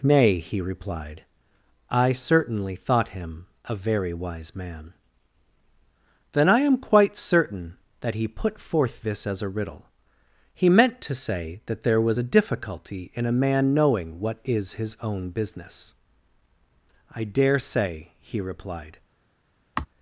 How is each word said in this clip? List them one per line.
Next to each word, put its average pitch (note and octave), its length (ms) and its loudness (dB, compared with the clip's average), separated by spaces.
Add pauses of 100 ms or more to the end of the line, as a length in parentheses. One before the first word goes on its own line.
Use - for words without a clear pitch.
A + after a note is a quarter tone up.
Nay, C3 360 6
he F#2+ 220 -4
replied, E2+ 600 -8 (680)
I B2 220 2
certainly G#2+ 640 0
thought A#2 340 0
him E2+ 360 -10 (240)
a A#2+ 60 -2
very F#2+ 400 -2
wise E2+ 400 -8
man. E2+ 380 -10 (1400)
Then D3+ 160 4
I A#3 120 6
am C#4+ 160 4
quite G#3 380 4
certain G2 600 0 (240)
that A2+ 160 -4
he A2 120 -2
put - 320 -4
forth - 440 -2
this G#2+ 240 -4
as G2 160 -4
a G2+ 60 -4
riddle: F#2 420 -8 (640)
he F3+ 140 2
meant A3+ 320 4
to - 120 -8
say F2 540 -4
that - 160 -6
there A2+ 180 4
was A2+ 180 2
a B2 140 -4
difficulty G2+ 840 -2
in A#2+ 120 -4
a A#2+ 80 0
man C3+ 400 2
knowing G2+ 480 0
what A2 240 -4
is G#2+ 340 -2
his A2 220 -6
own G2 300 -4
business. - 640 -8 (1200)
I A2+ 120 -4
dare C3+ 340 2
say, F2 640 -4
he - 180 -6
replied. F2 600 -8 (1040)